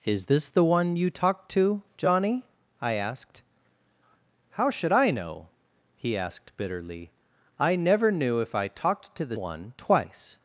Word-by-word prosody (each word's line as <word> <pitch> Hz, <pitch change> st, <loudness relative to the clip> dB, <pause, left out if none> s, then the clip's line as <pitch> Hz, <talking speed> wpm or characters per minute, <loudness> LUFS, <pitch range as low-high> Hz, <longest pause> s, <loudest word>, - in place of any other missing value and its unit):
"Is 105 Hz, -3 st, -2 dB
this 140 Hz, +4 st, +2 dB
the 170 Hz, +5 st, +4 dB
one 175 Hz, +1 st, +3 dB
you 180 Hz, +1 st, +1 dB
talked 185 Hz, +1 st, -1 dB
to, 200 Hz, +1 st, +3 dB
Johnny?" 200 Hz, +8 st, +2 dB, 0.4 s
I 120 Hz, -2 st, -1 dB
asked. 105 Hz, +4 st, -6 dB, 1.1 s
"How -, -, +1 dB
should -, -, -2 dB
I -, -, +6 dB
know?" -, -, -7 dB, 0.5 s
he 115 Hz, -3 st, -3 dB
asked 90 Hz, -2 st, -7 dB
bitterly. 85 Hz, -3 st, -8 dB, 0.5 s
"I 170 Hz, -, +3 dB
never 205 Hz, +5 st, +4 dB
knew 125 Hz, -, 0 dB
if 115 Hz, -, -5 dB
I 100 Hz, -1 st, 0 dB
talked 185 Hz, -, -3 dB
to 160 Hz, -, -4 dB
the 115 Hz, -4 st, -6 dB
one 90 Hz, +2 st, -9 dB
twice." -, -, 0 dB
140 Hz, 155 wpm, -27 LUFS, -, 1.1 s, I